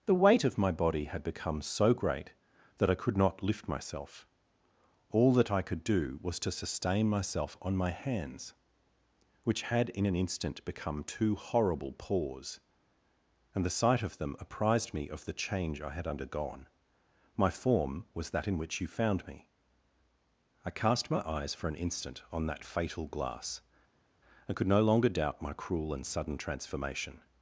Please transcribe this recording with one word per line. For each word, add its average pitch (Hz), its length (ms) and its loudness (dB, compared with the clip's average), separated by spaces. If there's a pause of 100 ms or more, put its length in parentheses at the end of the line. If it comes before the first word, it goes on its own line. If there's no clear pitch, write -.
The 190 80 6
weight 180 280 8
of - 140 2
my 98 140 4
body 80 340 2
had - 160 -6
become 78 400 -4
so 110 320 4
great 73 400 0 (460)
that 95 100 6
I 92 60 6
could - 200 -2
not 95 280 4
lift - 240 -2
myself; - 600 -8 (840)
all 120 220 8
that 123 180 6
I 98 100 4
could 85 220 -4
do 76 400 2
was 87 160 -4
to - 120 -2
sustain 98 560 0
myself 92 540 -2
on 95 160 -2
my 90 140 0
hands, 85 640 -6 (880)
which - 260 -2
had 120 200 2
in 101 180 0
an 92 80 2
instant 87 500 -2
become 76 380 -4
two 107 320 0
horrible 87 560 0
paws, 67 680 -4 (920)
and 98 100 0
the 87 140 0
sight 117 240 4
of 95 160 -6
them 73 220 -4
apprised 113 520 0
me 76 160 -4
of - 180 -10
the - 120 -6
change 80 440 -4
I 73 100 -8
had 78 160 -6
undergone. 69 600 -6 (680)
My 95 140 4
form 80 640 0
was 82 160 -6
that 80 160 -2
in 95 100 0
which 80 240 -4
you 87 60 -2
found 104 400 0
me. 65 240 -18 (1120)
I 90 60 -4
cast - 400 0
my 156 180 0
eyes 73 240 -4
for - 140 -6
an 78 80 -2
instant 78 560 -6
on 80 160 -2
that 73 180 -6
fatal 85 400 -4
glass, 67 560 -8 (840)
and 98 80 -4
could - 120 0
no 101 160 6
longer 113 260 6
doubt 78 320 -2
my 73 120 -6
cruel 78 420 -2
and 67 100 -8
sudden 76 320 -4
transformation. 69 840 -6 (200)